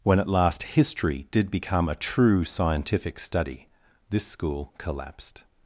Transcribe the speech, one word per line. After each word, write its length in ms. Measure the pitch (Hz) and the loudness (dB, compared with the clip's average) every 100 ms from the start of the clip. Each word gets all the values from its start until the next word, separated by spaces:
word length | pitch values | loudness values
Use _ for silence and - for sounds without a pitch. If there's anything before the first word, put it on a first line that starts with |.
When 160 | 104 95 | 4 2
at 80 | 95 | 4
last 360 | 95 87 - | 2 2 0
history 640 | - - - - 85 69 67 | -2 2 2 0 -2 -4 -2
did 220 | 110 98 | 0 0
become 360 | 98 - 92 80 | -4 -2 0 0
a 60 | |
true 500 | 73 - - 120 95 | -2 -2 4 6 4
scientific 760 | 80 - 85 76 71 101 85 - | 2 0 0 0 0 -2 -4 -8
study, 480 | - 90 73 64 _ _ _ _ _ | -4 -2 -4 -8 _ _ _ _ _
this 160 | 104 | -4
school 480 | - - 82 71 71 - | -2 -4 -4 -6 -10 -10
collapsed. 640 | - 71 65 - - - _ _ | -8 -8 -10 -16 -18 -20 _ _